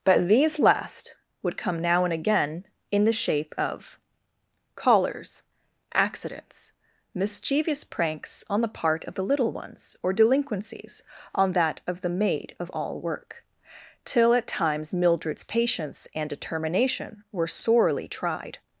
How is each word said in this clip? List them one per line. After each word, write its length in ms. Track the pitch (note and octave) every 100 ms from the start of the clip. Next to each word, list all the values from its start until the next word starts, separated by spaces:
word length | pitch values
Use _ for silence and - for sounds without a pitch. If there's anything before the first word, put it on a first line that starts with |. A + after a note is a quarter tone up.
But 240 | - F3 F3
these 320 | A#3 D4+ D#4
last 560 | G#3+ - - - - - _ _
would 140 | F3+ -
come 220 | G3+ E3
now 240 | E3+ F3
and 100 | F3+
again, 520 | E3 F3+ G3+ D3 D#3+ - _ _
in 140 | G3+
the 80 | G#3
shape 420 | A3+ - D3+ D#3 -
of 400 | D3+ - - - _ _ _ _ _ _ _
callers, 680 | - B3+ G#3+ F3+ - E3+ - _ _ _ _ _
accidents, 800 | - G#3 - D#3+ - _ - - _ _ _ _
mischievous 720 | F3 G3+ - - C#4 D#4 D4
pranks 600 | - - E3 D#3 - - -
on 120 | G3+
the 60 | A3+
part 380 | - D#3+ D#3+
of 100 | -
the 80 | E3+
little 280 | G3 C#4+ A3+
ones 440 | - - - - -
or 100 | F#3
delinquencies 880 | F#3+ A3 C#4 C#4 G3 - - - - - - -
on 200 | - F#3+
that 280 | F3+ D#3+ - -
of 140 | F3
the 80 | F3
maid 460 | F3+ G#3 D#3 - -
of 100 | E3+
all 280 | - D3 D3+
work, 440 | E3+ - _ - _ _ _ - - _
till 280 | - - A#3
at 140 | A#3+ A3+
times 460 | - E3 D3+ D#3
Mildred's 500 | F3+ F3 E3+ D#3+ -
patience 640 | - A#3 A#3 - D3+ - -
and 140 | D#3 D3+
determination 960 | D3 - D#3+ D#3+ F3 B3+ - - G3+ _
were 160 | F#3+ E3
sorely 600 | - - A#3 F#3 C#3+ -
tried. 520 | - F3 D#3 - - _ _